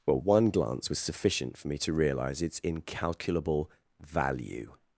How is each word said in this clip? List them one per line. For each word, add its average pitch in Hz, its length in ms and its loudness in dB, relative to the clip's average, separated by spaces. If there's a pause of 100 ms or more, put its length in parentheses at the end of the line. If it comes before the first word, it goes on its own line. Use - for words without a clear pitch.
Well, 69 120 4
one 104 300 6
glance 67 420 -2
was 73 100 -2
sufficient - 580 -2
for - 120 -10
me 71 100 -2
to - 140 -2
realize 69 500 0
its 82 180 -4
incalculable 82 1080 0 (300)
value! 67 760 -4 (200)